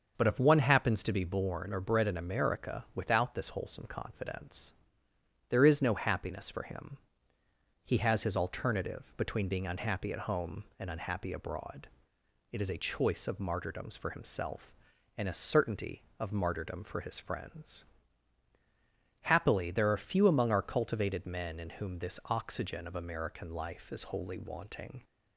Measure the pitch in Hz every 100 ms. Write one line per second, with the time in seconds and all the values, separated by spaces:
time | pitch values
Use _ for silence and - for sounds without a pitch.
0 | _ - 110 - 131 156 123 139 - 110
1 | - 98 87 95 95 87 92 98 95 110
2 | 104 87 87 104 147 - - - - -
3 | 92 113 123 - - - - - - -
4 | - - - - - - - _ _ _
5 | _ _ _ _ _ 123 147 147 131 101
6 | - 92 90 92 - - - - - 139
7 | _ _ _ _ _ _ _ _ - 113
8 | 113 110 110 95 90 - 127 104 90 92
9 | - - 110 113 98 95 92 90 110 92
10 | 101 98 104 92 85 104 - _ 95 82
11 | - 87 95 85 82 80 - - - -
12 | _ _ _ _ _ 104 95 87 - -
13 | 120 92 - 104 92 87 87 92 - -
14 | - - - - - - - - - _
15 | _ - 95 - - 151 131 101 - -
16 | - _ 107 101 87 80 80 87 98 87
17 | - - - 80 - 160 - - - _
18 | _ _ _ _ _ _ _ _ _ _
19 | _ _ - 165 - 101 87 98 107 104
20 | - 185 202 143 120 101 - 123 117 110
21 | 101 95 95 90 87 82 82 - 101 90
22 | 87 - - 113 - - 101 87 85 90
23 | 85 82 80 - 87 82 82 - - -
24 | - 95 92 95 90 82 104 - - 123
25 | - _ _